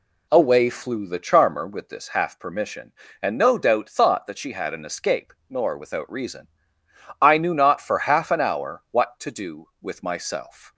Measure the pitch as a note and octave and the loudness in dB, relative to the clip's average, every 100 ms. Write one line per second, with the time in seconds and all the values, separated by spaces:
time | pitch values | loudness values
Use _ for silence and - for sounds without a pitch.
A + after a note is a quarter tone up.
0 | _ _ _ D#3+ C3+ B2 B2 - - A2+ | _ _ _ 4 6 4 4 -2 -8 -6
1 | G2 F2 - E3+ A2+ D2 E2+ G2+ - - | -6 -8 4 4 4 0 -8 -10 -12 -14
2 | - G2 E2 - F2+ F2+ G2+ - A#1 _ | -6 -4 -4 -6 -10 -6 -8 -8 -18 _
3 | - - G2 A#2 A#3 A#3 B2+ G#2+ - - | -20 -6 -6 2 2 2 2 0 0 2
4 | G#3+ F#2+ - G2+ C#3 G2 D#2 D#2+ D#2 - | 2 2 -4 -12 -10 -8 -8 -8 -12 -6
5 | G3+ B2 _ _ _ C3 G#2 D2 D2 E2+ | -2 -2 _ _ _ -4 -4 -6 -8 -8
6 | - A2+ A2+ C#2 - _ _ _ _ _ | -8 -10 -10 -12 -20 _ _ _ _ _
7 | - - C#3+ D#3 E3+ D#3+ C#3+ C#3 - G2+ | -20 4 6 6 2 4 4 2 -2 -2
8 | - D3+ D#3 E3 B2 D2+ C#2 E2+ _ A#2 | 2 0 2 -2 0 -2 -6 -12 _ 0
9 | - _ D3 G#2+ F#2 D#2 D#2+ _ F#2+ - | 0 _ -12 -10 -10 -12 -20 _ -12 -8
10 | F2+ F2 - E2 - - - | -6 -6 -6 -8 -10 -20 -20